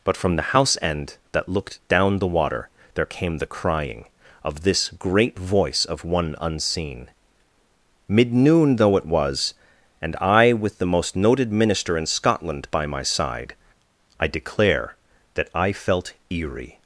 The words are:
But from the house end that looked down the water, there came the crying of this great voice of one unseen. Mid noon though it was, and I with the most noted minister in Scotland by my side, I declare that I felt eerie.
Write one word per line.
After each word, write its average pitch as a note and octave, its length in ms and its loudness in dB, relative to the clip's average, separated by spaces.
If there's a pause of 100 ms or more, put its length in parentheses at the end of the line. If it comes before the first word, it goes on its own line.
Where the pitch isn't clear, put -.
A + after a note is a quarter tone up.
But - 140 0
from F2+ 180 0
the D#2 60 0
house C3+ 400 0
end D2 360 -6 (140)
that D#2+ 180 -2
looked F#2+ 380 -6
down G2 320 4
the F#2+ 80 -2
water, D2 420 -2 (260)
there D#2 100 0
came E2+ 320 -6
the D2 80 -4
crying D2 600 -4 (380)
of D#2 200 -6
this F#2 260 2
great G2 480 0
voice F#2 480 0
of E2 180 -8
one E2+ 380 -2
unseen. D2+ 680 -6 (1000)
Mid A#2 260 2
noon C#3+ 440 6
though G#2 200 4
it E2 80 0
was, D2 480 -2 (480)
and D#2+ 180 -4
I A2 340 6
with G#2+ 260 -2
the F#2+ 60 -2
most F2 300 0
noted A#2 360 2
minister G#2 460 0
in D#2+ 80 -4
Scotland D#2+ 680 -2
by D#2 140 -2
my C#2 180 -6
side, A#1+ 500 -6 (680)
I D#2+ 80 0
declare D#2 680 0 (400)
that - 180 -2
I F#2 180 0
felt F#2 420 -4 (160)
eerie. C2+ 560 -8